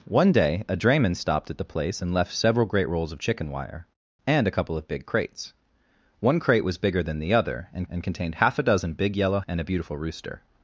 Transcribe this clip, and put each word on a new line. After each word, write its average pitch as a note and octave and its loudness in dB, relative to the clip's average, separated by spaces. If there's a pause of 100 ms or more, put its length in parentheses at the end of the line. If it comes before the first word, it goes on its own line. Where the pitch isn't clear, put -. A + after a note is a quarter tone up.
One E3+ 4
day F#2 4
a F#2 0
drayman G#2+ 4
stopped D#2 -2
at D#2 -8
the - -6
place D#2+ -4
and F2 -4
left F2 0
several A#2 2
great G2 0
rolls E2 -2
of D#2+ -12
chicken E2 -4
wire, C#2 -10 (400)
and C#3+ 4
a F#2+ 2
couple E2 -2
of D#2 -8
big C#2+ -6
crates. - -4 (680)
One C#3+ 2
crate A#2 2
was F2+ -2
bigger F#2 0
than D#2 -4
the D#2+ 0
other C#2 0
and F2+ -6
and F2 -6
contained E2+ -4
half A#2+ 2
a C#3 -2
dozen F#2+ 2
big G2+ -2
yellow G2 0
and F2 -2
a D#2+ -4
beautiful E2 -2
rooster. - -8 (220)